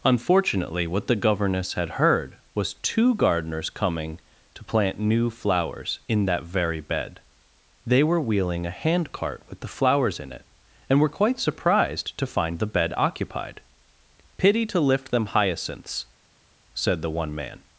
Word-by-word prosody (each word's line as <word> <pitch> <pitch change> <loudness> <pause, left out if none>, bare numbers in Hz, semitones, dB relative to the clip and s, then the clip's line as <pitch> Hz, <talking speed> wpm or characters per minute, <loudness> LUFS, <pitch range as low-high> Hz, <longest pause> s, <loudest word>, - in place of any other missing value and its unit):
Unfortunately, 120 - +2
what 95 +5 -3
the 120 - +4
governess 100 -3 0
had 85 -3 -3
heard - - +3 0.2
was - - -1
two 235 +3 +2
gardeners 80 - 0
coming 80 -4 -3 0.4
to - - -14
plant 105 -4 0
new 115 +3 +2
flowers 90 -7 -2
in 105 -3 +1
that 90 -2 0
very 85 -2 -1
bed. 75 - -5 0.6
They 125 +4 +5
were 170 +2 +3
wheeling 95 - -1
a 85 +2 -6
handcart 165 - -2
with - - -14
the - - -8
flowers - - +1
in 65 - -12
it, - - -14 0.4
and 135 +2 +5
were 150 - +5
quite 215 - 0
surprised 150 - +1
to - - -2
find 85 0 -2
the 110 0 -2
bed - - +1
occupied. - - -3 0.8
"Pity 210 +4 +4
to 185 - -1
lift 135 -3 +2
them 115 -3 +1
hyacinths," 100 -4 -1 0.7
said - - 0
the 80 - -2
one 80 -2 -3
man. 75 -2 -8
105 Hz, 155 wpm, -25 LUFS, 85-135 Hz, 0.8 s, They